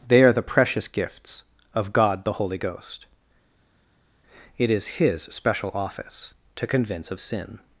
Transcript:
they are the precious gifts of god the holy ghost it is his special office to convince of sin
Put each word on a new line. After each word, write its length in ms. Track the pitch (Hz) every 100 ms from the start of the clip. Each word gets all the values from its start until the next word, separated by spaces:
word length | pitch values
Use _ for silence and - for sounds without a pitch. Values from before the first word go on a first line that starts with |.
| -
they 160 | 123
are 100 | 131
the 80 | 113
precious 460 | - - 123 110 -
gifts 560 | - 90 - - - _ _ _
of 200 | 113 101
god 320 | 120 107 95
the 80 | 101
holy 240 | - 98 90
ghost 500 | 95 87 - - - _ _ _ _ _ _ _ _ _ _ _ _ - - -
it 120 | 117
is 280 | 107 - -
his 260 | 156 87
special 480 | - - 113 104 98
office 600 | 101 95 - - - - _ _ -
to 100 | 113
convince 440 | 131 107 87 -
of 100 | 95
sin 420 | - 107 92 101 _ _